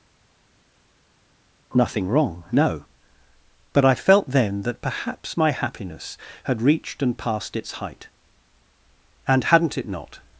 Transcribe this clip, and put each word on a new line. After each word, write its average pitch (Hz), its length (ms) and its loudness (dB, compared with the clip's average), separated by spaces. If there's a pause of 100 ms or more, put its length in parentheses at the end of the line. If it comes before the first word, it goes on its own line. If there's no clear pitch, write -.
(1700)
Nothing 113 340 2
wrong, 98 420 0
no. 143 340 0 (880)
But 131 120 4
I 131 100 6
felt 190 360 4
then 104 340 0
that 117 180 -6
perhaps - 560 -8
my 156 140 2
happiness - 680 -8 (280)
had 120 160 -2
reached 147 420 0
and 123 140 2
passed - 380 -4
its - 180 -8
height. - 360 -12 (1160)
And 131 180 2
hadn't 165 320 4
it 135 100 -6
not? 90 340 -10 (200)